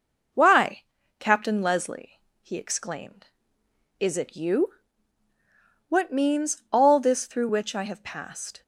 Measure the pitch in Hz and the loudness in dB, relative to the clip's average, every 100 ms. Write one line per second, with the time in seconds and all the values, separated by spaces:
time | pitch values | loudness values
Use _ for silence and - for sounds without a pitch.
0 | _ _ _ - 339 381 - - _ _ | _ _ _ 4 6 6 2 -6 _ _
1 | _ _ 220 214 220 208 185 180 - - | _ _ 0 0 0 -2 0 -2 -4 -12
2 | - _ _ _ _ 170 - - 190 156 | -16 _ _ _ _ -12 -8 -8 -8 -12
3 | - 202 _ _ _ _ _ _ _ _ | -14 _ _ _ _ _ _ _ _ _
4 | 190 170 147 - 165 214 381 _ _ _ | -4 -4 -8 -6 -2 0 0 _ _ _
5 | _ _ _ _ _ _ _ _ _ 349 | _ _ _ _ _ _ _ _ _ -2
6 | 359 269 285 294 302 - _ 233 277 294 | 0 -2 0 0 -4 -8 _ 4 6 6
7 | 254 254 - 247 233 208 214 208 202 - | 2 0 -4 -4 -2 -2 -4 -8 -8 -10
8 | - 160 - - - - | -12 -14 -14 -14 -16 -16